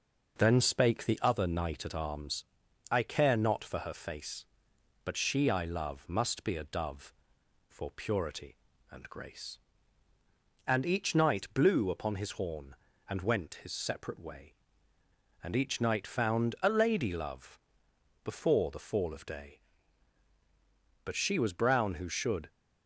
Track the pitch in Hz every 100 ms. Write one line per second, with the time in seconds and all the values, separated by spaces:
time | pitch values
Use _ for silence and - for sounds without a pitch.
0 | _ _ _ - 107 123 - - 123 113
1 | - 110 123 120 90 85 85 78 80 82
2 | 78 73 71 - - _ _ _ - 123
3 | 117 - 143 113 110 107 - 85 85 -
4 | - 76 - - - _ _ _ _ _
5 | - - - 139 139 95 85 85 76 71
6 | - 92 120 - - 82 76 87 78 69
7 | - _ _ _ _ _ _ - 73 -
8 | - 101 80 - 69 _ _ _ _ 65
9 | 69 - - - - - _ _ _ _
10 | _ _ _ _ _ _ - 127 151 196
11 | - 160 160 101 - - 165 170 92 85
12 | 110 98 101 - 92 78 67 - _ _
13 | - 98 92 117 78 - - - - -
14 | - - 82 71 76 _ _ _ _ _
15 | _ _ _ _ - 113 135 - 117 107
16 | - - 113 113 117 - 196 220 226 214
17 | 110 85 76 64 - - _ _ _ _
18 | _ _ - - 165 131 80 - - 107
19 | 87 78 - 76 71 - _ _ _ _
20 | _ _ _ _ _ _ _ _ _ _
21 | - - - 196 110 85 117 131 104 85
22 | 90 - 127 92 78 _ _ _